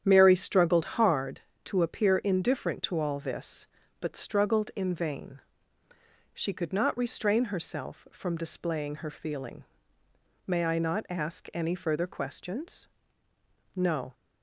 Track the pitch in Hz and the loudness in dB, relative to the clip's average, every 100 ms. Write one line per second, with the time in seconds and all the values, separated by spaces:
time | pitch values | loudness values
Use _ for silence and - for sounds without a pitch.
0 | 190 190 190 185 - 190 175 170 - - | 8 8 10 8 4 4 4 4 0 2
1 | 214 139 135 143 _ _ - 190 170 - | 4 4 -2 -10 _ _ -4 0 0 2
2 | 202 190 202 185 185 262 175 127 - 165 | 2 2 2 0 2 0 -2 -4 -4 -2
3 | 151 143 139 120 - - - _ _ _ | -2 -2 -4 -6 -6 -10 -14 _ _ _
4 | 175 - - 202 202 220 214 - 190 170 | -8 -8 -2 0 2 2 0 -4 -2 -2
5 | 165 139 - 135 _ _ _ _ _ _ | -4 -4 -10 -16 _ _ _ _ _ _
6 | _ _ _ - - 180 165 190 262 247 | _ _ _ -8 -6 -4 -2 0 0 0
7 | 240 - 214 214 226 190 - 151 139 - | -4 -2 2 2 0 -4 -6 -6 -8 -12
8 | - - 180 165 165 - 170 160 147 147 | -20 -8 -4 -4 -4 -4 -4 -2 -4 -6
9 | 156 - 160 143 131 - - _ _ _ | -8 -6 -6 -4 -6 -10 -18 _ _ _
10 | _ _ _ _ - 175 170 165 165 180 | _ _ _ _ -4 0 0 0 0 -2
11 | - 180 156 - - 170 165 180 165 151 | -4 -4 -4 -6 -8 -4 -2 -2 -2 -2
12 | 180 - 135 - - 214 330 - - _ | -2 -4 -6 -6 -6 -8 -8 -12 -12 _
13 | _ _ _ _ _ _ _ - 180 151 | _ _ _ _ _ _ _ -2 0 0
14 | 131 _ _ _ | -4 _ _ _